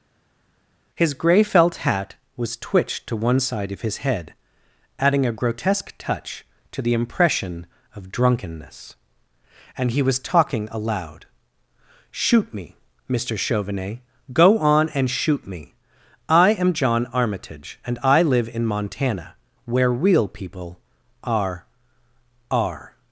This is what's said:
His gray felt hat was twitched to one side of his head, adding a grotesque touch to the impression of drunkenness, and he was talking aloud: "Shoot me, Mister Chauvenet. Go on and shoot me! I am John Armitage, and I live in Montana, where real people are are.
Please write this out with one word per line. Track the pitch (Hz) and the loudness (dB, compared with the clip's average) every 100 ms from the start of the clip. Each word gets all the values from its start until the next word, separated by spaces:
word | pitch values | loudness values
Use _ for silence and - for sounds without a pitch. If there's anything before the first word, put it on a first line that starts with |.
| _ _ _ _ _ _ _ _ _ | _ _ _ _ _ _ _ _ _
His | - 165 | 0 0
gray | 139 165 185 | 2 4 4
felt | 208 180 170 - | 6 6 4 2
hat | 151 98 98 - _ - | -2 -2 -4 -14 _ -6
was | 117 - | -6 -6
twitched | - 190 117 - - | 0 0 0 -8 -6
to | 110 | -2
one | 117 131 | 2 2
side | - 110 98 | 0 -4 -4
of | 95 | -4
his | 110 - | -6 -4
head, | 135 101 82 - _ _ _ _ _ - | -4 -4 -6 -18 _ _ _ _ _ -2
adding | 139 139 | 0 2
a | 127 | 0
grotesque | 113 120 117 190 196 - _ | 0 -2 0 0 -2 -4 _
touch | - 98 - - _ _ _ | -6 -6 -6 -16 _ _ _
to | - | -6
the | 120 | -2
impression | 117 117 - 170 - 92 85 85 _ _ | 0 -2 0 0 0 -6 -8 -12 _ _
of | 104 92 | -16 -10
drunkenness, | 117 123 123 90 82 69 - - - _ _ _ _ _ - - - | 0 2 2 -2 -10 -12 -18 -20 -20 _ _ _ _ _ -20 -16 -4
and | 127 | -2
he | 127 | 2
was | 131 127 | 0 0
talking | - 175 151 117 107 | 2 2 2 -2 -4
aloud: | 113 107 101 80 76 - _ _ _ _ _ _ _ _ | -4 -4 -4 -6 -14 -20 _ _ _ _ _ _ _ _
"Shoot | - - 233 - | -6 2 2 2
me, | 104 82 _ _ _ - | -10 -12 _ _ _ -4
Mister | 120 - 110 | -4 -2 -6
Chauvenet. | - 110 98 98 95 117 _ _ - | -2 -2 -2 -4 -6 -8 _ _ -4
Go | 127 175 220 | 4 6 6
on | 151 151 156 | 4 2 2
and | 143 131 | 0 -2
shoot | - - 147 - | 0 0 -2 -4
me! | 87 69 _ _ _ _ _ - | -12 -14 _ _ _ _ _ 2
I | 165 185 | 4 4
am | 208 180 | 4 0
John | 170 127 117 120 | 2 0 0 0
Armitage, | 127 117 98 - 76 - - - | 0 0 -2 -8 -14 -14 -12 -6
and | 120 | -2
I | 131 147 | 4 4
live | 170 127 117 | 4 2 0
in | 117 113 | -2 -2
Montana, | 104 104 - 135 98 82 - _ _ | -2 -4 -2 -2 -2 -8 -20 _ _
where | - 123 127 | -4 0 2
real | 123 185 165 104 | 2 4 4 2
people | - 90 92 87 87 _ _ _ _ | -6 -10 -8 -10 -12 _ _ _ _
are | - 110 98 87 _ _ _ _ _ _ _ _ _ | -4 -2 -2 -6 _ _ _ _ _ _ _ _ _
are. | 123 98 76 - _ _ | -2 -2 -4 -14 _ _